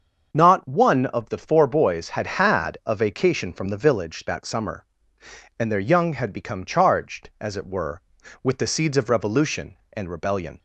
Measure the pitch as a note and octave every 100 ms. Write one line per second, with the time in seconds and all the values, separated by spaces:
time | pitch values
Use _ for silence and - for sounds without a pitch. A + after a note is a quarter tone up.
0 | _ _ _ C#3+ F3 F#3 - D3 B3 C#3
1 | B2+ A#2+ A2 G#2 - D#3+ C#3+ D3+ A2+ E2+
2 | - - G2 - G3+ C3+ D#2+ - - G#2
3 | G#2+ - F3+ D#3+ F#2+ - F#2+ G2+ D3 A2+
4 | E2 - - E2+ - A#2 G2+ - _ _
5 | _ _ - - - - A2+ G#2 G2+ F3
6 | E3+ D3 A#2 G2 - G2 F2+ E3 F#3 F#2+
7 | - - - _ G#2+ G2+ - F#2+ D2+ D#2
8 | _ _ - - B2+ C3 A2+ - D#3+ C3+
9 | A#2 A2+ G#2 A#2+ D3+ - C#2+ - _ -
10 | F2+ E2+ G2 G2+ D#2+ C#2